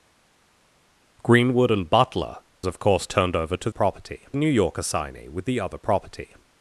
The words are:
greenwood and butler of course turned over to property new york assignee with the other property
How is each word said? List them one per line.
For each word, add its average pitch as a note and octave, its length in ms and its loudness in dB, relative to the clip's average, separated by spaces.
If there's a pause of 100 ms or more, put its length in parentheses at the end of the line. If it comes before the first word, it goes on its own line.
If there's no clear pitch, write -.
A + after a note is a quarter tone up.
(1200)
greenwood A#2+ 480 4
and G2 180 0
butler E2+ 500 2 (280)
of F2+ 140 -6
course G2 260 2
turned F2+ 300 0
over E2 220 -2
to - 120 -6
property - 680 -4
new D3+ 140 0
york G2 300 0
assignee C2+ 500 -8
with E2+ 160 -10
the B2+ 160 -4
other E2+ 160 -8
property - 580 -4 (260)